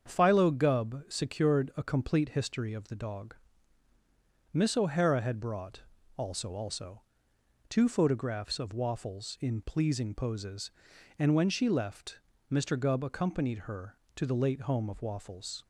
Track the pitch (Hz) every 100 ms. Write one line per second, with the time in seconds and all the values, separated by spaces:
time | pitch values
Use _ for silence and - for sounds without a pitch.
0 | - - 180 202 180 135 147 127 113 131
1 | - - 139 - 151 143 135 - - 139
2 | - 160 147 143 - - 113 110 104 104
3 | 110 101 104 - _ _ _ _ _ _
4 | _ _ _ _ _ 147 220 247 190 151
5 | 175 135 117 113 117 104 92 - - _
6 | _ - 104 90 95 95 104 - 90 101
7 | _ _ _ _ _ _ _ - 240 -
8 | 156 131 127 107 104 - 113 113 120 113
9 | 113 95 107 - 131 110 - 160 156 127
10 | 110 101 123 110 98 98 - _ - -
11 | - - 147 151 185 - 247 151 101 -
12 | - - _ _ _ 139 - 135 139 131
13 | 147 - 185 175 135 110 107 98 98 _
14 | _ - 139 123 135 139 139 127 107 98
15 | 113 101 - 92 - -